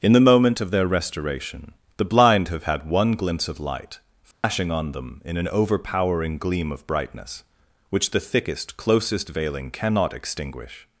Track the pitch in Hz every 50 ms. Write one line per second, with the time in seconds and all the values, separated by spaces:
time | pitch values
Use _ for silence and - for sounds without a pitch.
0 | - 101 117 123 127 127 123 123 123 123 117 - 107 87 101 98 92 90 92 87
1 | 82 - - 82 73 73 69 65 - - - 67 - - - _ _ _ _ -
2 | 104 90 107 117 123 117 110 101 90 82 87 78 - - 76 71 76 78 82 95
3 | 107 113 113 - 98 87 85 80 - - 73 - 73 71 67 65 - _ - -
4 | _ _ _ _ _ _ _ _ - 110 - - 92 85 82 80 78 76 69 69
5 | 64 62 - - - 71 85 85 87 - - 104 107 101 107 95 - - - 95
6 | 92 92 87 82 80 80 78 76 - 92 90 90 82 76 71 67 - - 78 73
7 | 67 - - 53 50 - - - _ _ _ _ _ _ _ _ _ _ - 101
8 | - - - 98 - - - 123 - - 73 - - - - - - 107 110 113
9 | 107 - 110 92 - - 73 80 80 76 71 69 67 64 - - - 110 107 104
10 | 90 78 - - - - - - 76 67 64 64 58 - - - - _ _ _